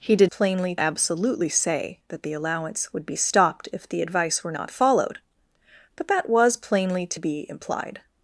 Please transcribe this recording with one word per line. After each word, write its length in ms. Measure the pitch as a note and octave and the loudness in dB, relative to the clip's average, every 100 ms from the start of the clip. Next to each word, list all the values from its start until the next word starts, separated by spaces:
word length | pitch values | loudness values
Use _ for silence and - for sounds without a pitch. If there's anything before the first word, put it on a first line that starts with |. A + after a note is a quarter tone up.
He 120 | - | 2
did 160 | G#3 | 6
plainly 500 | F#3 - G3+ F#3 F3+ F3 | 6 4 0 0 -2 -2
absolutely 680 | D#3+ D3 - E3+ A#3 - E3 | -2 0 -4 0 -2 0 0
say 500 | - F3 D#3 - - _ | 0 0 -2 -4 -12 _
that 160 | D#3 | -10
the 80 | D3+ | -8
allowance 640 | D3+ D#3+ E3 D#3+ - - | -6 -4 -4 -4 -6 -6
would 120 | F#3 D#3 | -8 -8
be 120 | D#3 | -4
stopped 500 | - G#3 F3 - - | 2 6 6 2 -12
if 120 | - - | -12 -6
the 140 | F3 | -4
advice 420 | E3 F3 E3 - | -2 -2 0 -2
were 80 | E3+ | -4
not 200 | D#3 - | -6 -8
followed, 500 | - C4 A#3 A2+ - _ _ _ _ _ - _ - | 2 4 4 0 -6 _ _ _ _ _ -20 _ -12
but 100 | - | -2
that 220 | F#4+ - | -2 4
was 260 | A3+ A#3+ A#3 | 4 4 2
plainly 500 | - G3+ F#3 F3+ F3 | 0 0 2 -2 -4
to 120 | - | -6
be 300 | D#3 D3+ - | -4 -4 -8
implied. 520 | - - - - - _ _ | -12 -6 -6 -6 -12 _ _